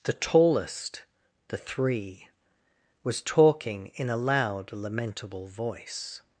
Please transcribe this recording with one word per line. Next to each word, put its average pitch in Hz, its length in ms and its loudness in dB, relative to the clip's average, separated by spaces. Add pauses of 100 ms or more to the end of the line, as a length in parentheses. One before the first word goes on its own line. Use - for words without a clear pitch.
The - 100 -2
tallest - 880 2 (460)
the 98 80 -6
three 110 680 -4 (760)
was 117 180 -4
talking 120 760 4
in 127 140 -4
a 117 80 -2
loud, 120 560 0
lamentable 104 720 -6
voice. - 760 -10 (160)